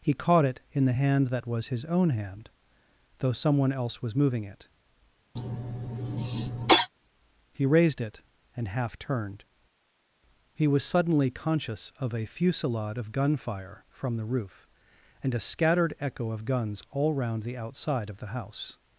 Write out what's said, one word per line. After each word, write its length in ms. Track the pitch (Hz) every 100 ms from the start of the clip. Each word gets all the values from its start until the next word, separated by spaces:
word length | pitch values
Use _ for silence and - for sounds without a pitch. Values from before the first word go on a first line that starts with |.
He 120 | -
caught 320 | 139 - 175
it 160 | 139 131 _
in 120 | 143
the 80 | 131
hand 360 | 123 139 139 131
that 180 | 123 120
was 220 | 117 -
his 160 | 123
own 260 | 160 175 175
hand, 380 | 113 101 101 - _ _ _ _ _ _ _
though 140 | 131
someone 380 | 123 156 143 135
else 300 | 135 120 -
was 140 | 120 113
moving 280 | 143 120
it; 260 | 104 - - _ _ _ _ _ _ - - - - - - - - - - - - - - - - _ _ _ _ _ _
he 100 | -
raised 380 | 135 160 170 -
it 180 | 113 - _ _ _
and 140 | - 110
half 300 | 113 120 -
turned. 480 | - 127 104 101 _ _ _ _ _ _ _ _ _ _ _
He 140 | - 151
was 160 | 139
suddenly 460 | - 175 170 151 131
conscious 640 | - 160 156 - 107 - _
of 160 | 127
a 120 | 113 110
fusillade 720 | - 180 - 143 113 107 113
of 160 | 110
gunfire 720 | 139 139 151 - 98 92 92 _
from 300 | - 127 113
the 80 | 110
roof, 420 | 127 98 - _ _ _ _ _ _
and 100 | 135
a 60 | 120
scattered 560 | - - 160 175 165 -
echo 300 | 139 - 113
of 120 | 110
guns 380 | 110 131 110 104 -
all 240 | 139 151
round 300 | 143 120 113
the 120 | 110 123
outside 540 | 113 135 - 131 104
of 80 | 98
the 180 | 101 120
house. 400 | 101 - - - _